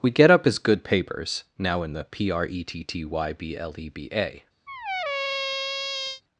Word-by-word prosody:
We 125 - +4
get 150 +7 +9
up 175 -5 +8
as - - +4
good 105 -5 +3
papers - - -1 0.2
now 90 -2 0
in 80 -2 -8
the 75 -1 -7
P 100 +7 -3
R 85 0 0
E 90 -1 -7
T 85 0 -9
T 85 -2 -7
Y 75 0 -3
B 80 0 -9
L 80 -3 -9
E 80 0 -10
B 70 - -13
A - - -3
85 Hz, 190 wpm, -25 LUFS, 80-100 Hz, 0.2 s, get